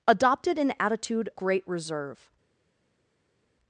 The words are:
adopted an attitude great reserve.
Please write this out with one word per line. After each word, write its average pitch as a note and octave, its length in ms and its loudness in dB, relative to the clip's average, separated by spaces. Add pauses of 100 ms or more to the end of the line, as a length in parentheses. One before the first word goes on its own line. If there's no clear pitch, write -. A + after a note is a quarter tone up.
adopted C4 500 4
an C#4 220 0
attitude A3 560 -2
great F#3+ 300 -2
reserve. D#3 680 -10 (1400)